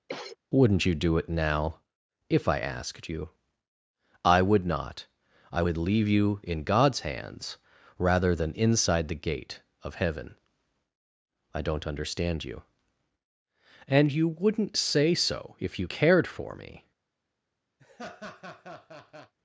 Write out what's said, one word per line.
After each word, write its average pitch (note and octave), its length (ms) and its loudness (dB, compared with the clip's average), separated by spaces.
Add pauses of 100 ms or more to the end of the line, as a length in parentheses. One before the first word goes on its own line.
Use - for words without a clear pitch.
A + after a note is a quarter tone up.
(520)
"Wouldn't A#2 320 6
you F2+ 100 4
do D#2+ 220 2
it D#2 140 -2
now, D#2 480 0 (500)
if - 180 2
I D#2 120 2
asked B1 500 -8
you?" D#2+ 220 -8 (920)
"I F2+ 200 6
would F#2+ 240 4
not. D2+ 400 -6 (440)
I E2+ 120 0
would F2 180 0
leave G#2 300 2
you G#2 340 2
in D#2+ 220 -6
God's A#2+ 360 2
hands - 560 -10 (420)
rather F2+ 360 4
than D#2+ 200 -2
inside F#2 520 2
the D#2+ 80 -6
gate - 480 -8 (220)
of D2 100 -10
heaven." D#2 400 -4 (1200)
"I D2+ 80 -4
don't D#2 240 -4
understand D2+ 580 -4
you. A#1+ 200 -12 (1200)
And C#3+ 240 6
you D#3+ 160 2
wouldn't G3 500 0
say D3+ 380 2
so - 460 -4
if - 180 -6
you F#2 80 -2
cared D#3+ 440 2
for - 280 -10
me! - 300 -18 (2500)